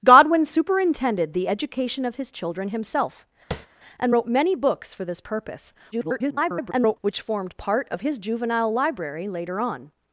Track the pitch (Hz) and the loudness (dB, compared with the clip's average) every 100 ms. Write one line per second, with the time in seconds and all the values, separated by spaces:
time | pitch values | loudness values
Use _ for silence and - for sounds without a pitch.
0 | 226 254 302 330 302 320 320 381 370 285 | 12 10 10 4 2 0 2 2 2 0
1 | 254 202 156 170 180 208 294 - 254 - | -2 0 -2 -2 -2 -2 -4 -4 -4 -2
2 | 247 226 262 - 170 175 196 226 220 294 | -6 -6 -10 -6 -8 -6 -6 -4 -2 -2
3 | 180 - _ _ _ - - _ - - | -2 -6 _ _ _ -12 -12 _ -20 -4
4 | 254 240 233 247 330 320 262 185 - - | 2 2 2 0 2 2 0 -2 -8 -10
5 | 180 175 - 220 185 127 - _ - 226 | -8 -8 -6 -8 -8 -12 -14 _ -8 -6
6 | - - 277 - 339 - 240 254 226 214 | -4 -2 -2 -2 -2 -4 -4 0 0 0
7 | 202 - - 208 190 - - 226 - 233 | -4 -4 -6 -4 -6 -8 -2 -2 -2 -6
8 | 247 269 185 226 233 233 226 226 294 226 | -4 -4 -4 -4 -2 0 0 0 -2 -4
9 | 151 151 202 175 170 185 240 143 143 _ | -8 -6 -6 -6 -6 -4 -4 -6 -14 _
10 | _ | _